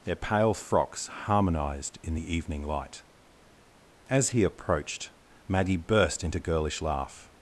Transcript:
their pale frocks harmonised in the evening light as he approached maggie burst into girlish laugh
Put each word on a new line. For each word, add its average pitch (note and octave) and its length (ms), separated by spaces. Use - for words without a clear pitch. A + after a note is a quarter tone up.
their F2 120
pale A2 380
frocks - 540
harmonised D#2+ 920
in D#2+ 140
the E2 200
evening D#2 300
light D2 400
as C3 200
he G#2+ 160
approached - 680
maggie F#2+ 280
burst F2+ 460
into E2+ 180
girlish D#2 400
laugh C#2+ 520